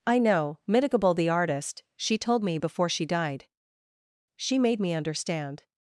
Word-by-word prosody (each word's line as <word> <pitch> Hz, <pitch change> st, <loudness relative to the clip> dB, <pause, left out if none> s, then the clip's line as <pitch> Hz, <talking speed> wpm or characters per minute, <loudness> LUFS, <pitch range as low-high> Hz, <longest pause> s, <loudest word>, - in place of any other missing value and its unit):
"I 235 Hz, +1 st, +4 dB
know," 165 Hz, -11 st, +2 dB
mitigable 235 Hz, -4 st, +3 dB
the 170 Hz, -1 st, +1 dB
artist. 165 Hz, -4 st, -1 dB
"She 220 Hz, -, 0 dB
told 235 Hz, +1 st, 0 dB
me 170 Hz, -5 st, -1 dB
before 165 Hz, +3 st, -1 dB
she 165 Hz, 0 st, -1 dB
died. 160 Hz, -4 st, -3 dB, 0.9 s
She 265 Hz, -1 st, -1 dB
made 235 Hz, -3 st, +2 dB
me 180 Hz, -4 st, -1 dB
understand. 155 Hz, -2 st, -4 dB
175 Hz, 155 wpm, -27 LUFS, 155-225 Hz, 0.9 s, I